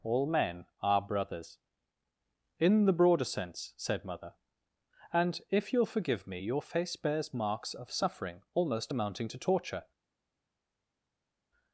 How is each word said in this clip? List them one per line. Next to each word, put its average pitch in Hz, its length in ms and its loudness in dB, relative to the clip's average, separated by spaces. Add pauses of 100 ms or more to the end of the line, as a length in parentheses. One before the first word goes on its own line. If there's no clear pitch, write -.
"All 123 220 2
men 113 400 -2 (160)
are 101 200 4
brothers, 98 580 -4 (1000)
in 208 260 6
the 190 80 6
broader 170 320 6
sense," - 520 -8
said 95 280 -2
mother, 87 300 -8 (800)
"and 175 360 0
if 208 240 0
you'll 240 120 4
forgive 139 400 -2
me, 92 160 -6
your 120 220 -2
face - 340 -4
bears 151 380 -2
marks 110 400 -2
of - 180 -14
suffering 95 500 -4 (120)
almost 143 400 -2
amounting 107 380 -4
to - 100 -10
torture." - 480 -2 (1900)